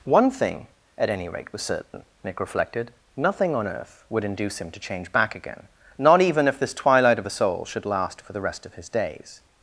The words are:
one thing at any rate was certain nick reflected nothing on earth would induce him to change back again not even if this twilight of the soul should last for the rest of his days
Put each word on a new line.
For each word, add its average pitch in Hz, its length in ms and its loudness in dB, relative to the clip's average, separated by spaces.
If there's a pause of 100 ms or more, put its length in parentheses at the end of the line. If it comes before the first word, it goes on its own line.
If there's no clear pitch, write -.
one 214 260 6
thing - 340 -4 (320)
at 107 140 0
any 92 180 -4
rate - 240 -10
was - 80 -10
certain - 400 -6 (220)
nick 92 160 -8
reflected 101 520 -4 (240)
nothing 180 380 0
on 110 140 -2
earth - 420 -10
would 110 140 0
induce 101 360 -4
him 85 120 -10
to - 80 -18
change 90 320 -10
back 110 240 0
again - 320 -14 (320)
not 160 220 8
even 156 260 4
if 135 100 2
this 131 160 -2
twilight 127 460 4
of 104 80 -8
the 104 60 -6
soul 87 360 0
should - 220 -8
last 95 340 -2
for - 120 -20
the 104 80 -6
rest 92 260 -6
of 95 80 -16
his 87 140 -16
days - 520 -6 (240)